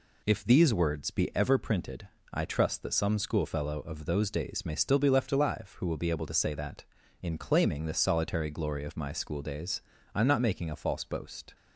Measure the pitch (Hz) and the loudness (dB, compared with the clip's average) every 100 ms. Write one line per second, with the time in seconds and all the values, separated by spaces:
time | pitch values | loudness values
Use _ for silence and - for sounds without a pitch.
0 | _ _ - 107 101 131 165 95 80 73 | _ _ 0 0 6 8 8 6 2 2
1 | - - 90 82 101 131 - 98 - 65 | -4 0 0 2 2 2 2 -2 -2 -10
2 | - _ _ - 80 - 98 - - - | -12 _ _ -6 -4 0 0 0 -4 -2
3 | 104 107 - 107 80 80 73 76 80 76 | 0 0 0 0 0 -2 -2 -4 -6 -6
4 | 73 92 104 - 69 - - 76 - 139 | 0 0 2 -2 -4 -6 -4 -4 2 2
5 | 143 131 - 139 143 78 - - 90 78 | 4 2 2 0 0 -2 -10 -6 -4 0
6 | 85 80 80 80 85 73 71 - - _ | 0 0 -2 -2 -2 -4 -6 -8 -20 _
7 | _ _ 87 82 - 160 143 76 80 - | _ _ -4 -4 0 2 2 0 -2 -2
8 | - 82 80 85 78 76 76 73 73 78 | 0 2 0 -2 -2 -2 -2 -2 -4 -6
9 | 71 71 - 73 71 71 87 - _ _ | -6 -6 -6 -6 -4 -6 -6 -8 _ _
10 | _ 101 123 131 120 - 82 76 82 69 | _ 0 2 4 2 0 -4 -2 -2 -2
11 | - 80 - - - - _ | -4 -6 -6 -14 -18 -20 _